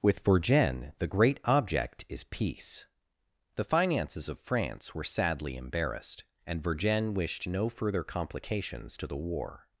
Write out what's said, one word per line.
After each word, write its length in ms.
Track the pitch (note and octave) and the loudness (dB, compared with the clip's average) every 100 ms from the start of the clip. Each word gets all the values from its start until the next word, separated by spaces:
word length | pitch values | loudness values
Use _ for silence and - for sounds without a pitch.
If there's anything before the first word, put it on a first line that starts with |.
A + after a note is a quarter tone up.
With 200 | G#2 - | 4 4
Vergennes 680 | - F#2 E2+ C#3+ F2+ B1+ C#2 - | 4 4 6 4 4 0 -8 -4
the 80 | |
great 340 | E2+ F#2+ A#2+ C#3 | -2 4 4 4
object 600 | - C#3 G#2 D2+ - - - | 2 2 2 -2 -2 -8 -10
is 140 | - | -10
peace. 640 | - - E2 - - - - _ _ _ _ _ _ | -8 -4 -4 -2 -2 -2 -6 _ _ _ _ _ _
The 100 | - | -6
finances 680 | C3 D#3+ F#3 C#3 D2+ E2 D2 | 2 2 4 2 -2 -4 -4
of 100 | C#3+ | -6
France 560 | - B2 D2+ G#1 - | -2 0 0 -4 -8
were 80 | D#2+ | -4
sadly 520 | D2+ - F2 D2+ D2 | -2 0 0 0 -4
embarrassed, 680 | B1+ B1+ E2+ D2+ A1+ - - - _ - | -6 -4 -2 -2 -2 -6 -6 -12 _ -6
and 160 | E2+ | -4
Vergennes 500 | E2 D#2 G2+ G#2+ A2 | -2 0 2 2 0
wished 340 | G2 E2 - F2 | 0 -2 -2 -2
no 220 | F#2 A2+ | 0 -2
further 340 | - G#2+ G2 | -2 -2 -2
complications 960 | - - E2 - - F2 - A#1 A1 - | -2 -4 -4 -6 -4 -4 -4 -8 -10 -8
to 80 | |
the 100 | - | -6
war. 520 | D2 E2+ D#2+ A1+ - _ _ | -4 -4 -4 -4 -10 _ _